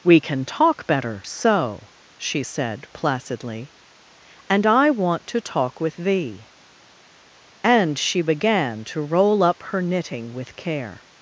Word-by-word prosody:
'We 170 -2 +9
can 140 -3 -4
talk 315 - +2
better 120 -10 -1
so,' 165 - 0 0.3
she - - -2
said - - -6
placidly, 125 +1 -5 0.7
'and 200 +2 +3
I 265 +7 +6
want 180 - -1
to 235 - -2
talk 130 - -3
with 160 -1 -3
thee.' 175 - -2 1.2
And 200 - +4
she 180 +4 +1
began 160 - 0
to 155 - -6
roll 190 +6 +3
up 175 0 +2
her 195 - -3
knitting 165 -10 -4
with 125 -1 -11
care. 145 - -7
165 Hz, 135 wpm, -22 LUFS, 130-195 Hz, 1.2 s, We